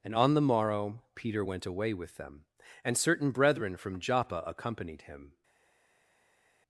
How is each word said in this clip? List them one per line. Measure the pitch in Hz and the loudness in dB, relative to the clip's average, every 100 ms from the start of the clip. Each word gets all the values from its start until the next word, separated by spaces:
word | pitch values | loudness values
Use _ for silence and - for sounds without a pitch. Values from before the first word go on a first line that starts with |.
And | 98 | -2
on | 113 131 | 4 6
the | 151 | 6
morrow | 143 113 107 104 104 113 _ | 4 4 2 0 -4 -8 _
Peter | - 117 107 | -8 -4 -2
went | 95 92 95 | -2 -4 -6
away | 92 113 | -4 -2
with | 95 85 - | -4 -8 -10
them, | 71 71 _ _ - - | -14 -14 _ _ -20 -6
and | 127 123 | -2 2
certain | - 170 143 | 2 2 0
brethren | 120 139 127 104 90 | 4 4 4 -2 -6
from | 101 92 | -8 -6
Joppa | 87 127 120 85 82 | 0 0 0 -4 -4
accompanied | - 120 110 87 76 | -6 -6 -6 -10 -10
him. | - 71 71 _ _ _ _ _ _ _ _ _ _ _ _ _ | -14 -16 -16 _ _ _ _ _ _ _ _ _ _ _ _ _